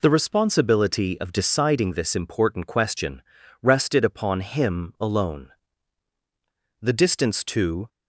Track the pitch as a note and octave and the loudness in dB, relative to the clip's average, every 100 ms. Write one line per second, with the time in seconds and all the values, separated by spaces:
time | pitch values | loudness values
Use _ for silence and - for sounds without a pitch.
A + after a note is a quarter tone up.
0 | D#3+ D3+ - G#3 G#3+ F3+ A2+ G#2+ G2+ - | 4 4 2 0 2 2 4 4 2 0
1 | F#2+ F#2 F2+ G2 - - D3+ C#3+ F#2+ E2+ | -2 -2 -4 -2 -2 0 0 2 0 -2
2 | D#2+ F#2 E2+ - A2 - E2+ A#2 A2 - | -4 -4 -6 0 0 0 -4 -2 -2 -4
3 | D#2 C2+ _ _ - _ A#2+ C3+ - C3+ | -6 -8 _ _ -20 _ 2 2 2 2
4 | G#2+ - G#2 F#2+ F#2+ C#3+ A#2+ F2 E2+ _ | 2 0 -2 -2 -2 -2 0 -2 -6 _
5 | G#2+ G#2 F2+ D2 C2 _ _ _ _ _ | -2 0 -2 -6 -14 _ _ _ _ _
6 | _ _ _ _ _ _ _ _ A2 A#2 | _ _ _ _ _ _ _ _ -2 2
7 | F3+ - B2 - - A2+ F2 E2+ A2+ _ | 0 2 -2 -2 -4 -2 -2 -2 -8 _